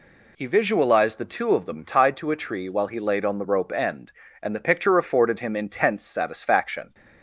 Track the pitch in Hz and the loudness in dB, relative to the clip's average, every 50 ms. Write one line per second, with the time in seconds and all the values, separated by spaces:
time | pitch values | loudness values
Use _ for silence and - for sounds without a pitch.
0 | _ _ _ _ _ _ _ _ 131 123 151 214 220 190 220 180 139 120 113 110 | _ _ _ _ _ _ _ _ -6 0 2 2 2 2 2 2 4 6 6 6
1 | 107 113 - - 120 - - - 233 233 190 117 85 82 78 78 78 - - 139 | 6 4 0 -4 -8 -8 -4 -4 2 2 2 2 2 -4 -10 -10 -12 0 2 4
2 | 131 139 139 - 165 151 156 151 - - 113 95 92 92 92 101 101 104 113 113 | 4 4 2 -2 -4 -4 -4 -4 -4 -6 -6 -6 -6 -4 -2 -2 -2 -2 -4 -4
3 | 104 104 101 101 98 101 101 101 98 92 101 95 90 - 78 110 110 104 80 69 | -2 0 0 0 0 -2 -2 -4 -2 0 0 0 0 -2 -4 -2 -2 -4 -4 -8
4 | 60 - _ - - - _ - - 107 107 104 - 165 175 - - 202 185 175 | -16 -20 _ -20 -20 -20 _ -10 -8 -6 -6 -2 0 0 0 2 2 2 2 2
5 | 165 - - 127 117 117 113 104 123 113 107 107 107 101 - - - 131 107 101 | 2 2 2 2 2 2 0 -4 -4 -6 -4 -4 -6 -6 -2 0 0 0 0 -2
6 | - - - 101 82 78 80 - - - 110 95 - - - - - _ _ _ | -8 -6 -4 -4 -4 -4 -6 -8 0 2 2 2 2 -2 -10 -10 -12 _ _ _
7 | _ - _ _ | _ -20 _ _